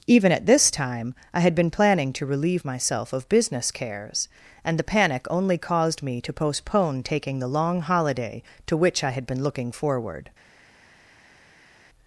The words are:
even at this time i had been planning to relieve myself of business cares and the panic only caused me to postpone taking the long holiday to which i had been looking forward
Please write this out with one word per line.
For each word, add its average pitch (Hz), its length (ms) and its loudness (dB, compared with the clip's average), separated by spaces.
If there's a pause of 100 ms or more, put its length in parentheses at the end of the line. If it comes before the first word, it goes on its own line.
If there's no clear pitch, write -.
even 208 240 8
at - 160 0
this 269 240 6
time 123 420 -6 (180)
i 175 100 0
had 175 120 4
been 170 160 2
planning 180 440 2
to 147 120 -6
relieve 147 400 -2
myself 127 480 -4
of 131 160 -6
business 202 400 0
cares 107 580 -8 (360)
and 160 160 0
the 156 100 -4
panic 175 400 2
only 180 300 0
caused 165 420 0
me 127 200 -4
to - 120 -8
postpone 151 720 -2
taking 139 340 -4
the 127 100 -4
long 165 340 -2
holiday 135 600 -2 (240)
to 165 120 0
which 170 260 2
i 139 80 -2
had 123 160 -8
been 131 160 -4
looking 131 280 -4
forward 117 600 -6 (1800)